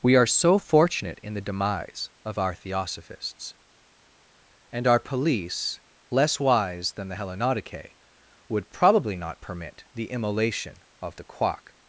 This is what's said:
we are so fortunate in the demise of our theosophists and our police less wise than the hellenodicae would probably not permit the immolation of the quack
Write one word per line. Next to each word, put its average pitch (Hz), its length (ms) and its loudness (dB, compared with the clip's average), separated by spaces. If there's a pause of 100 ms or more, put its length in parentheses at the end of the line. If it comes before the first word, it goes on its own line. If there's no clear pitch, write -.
we 127 120 6
are 127 100 8
so 175 320 4
fortunate 156 640 2
in 107 140 -8
the 101 60 -4
demise 98 680 -4 (160)
of 110 120 -6
our 95 180 0
theosophists - 960 -8 (1160)
and 123 160 -2
our 120 120 6
police 127 800 -4 (320)
less 135 280 2
wise 101 540 0
than 98 160 -8
the 92 80 -8
hellenodicae 101 840 -6 (520)
would 104 220 -2
probably 135 460 2
not 82 240 -8
permit - 440 -12 (100)
the 113 160 -6
immolation 110 640 -4 (260)
of 85 140 -10
the - 80 -16
quack - 500 -4 (140)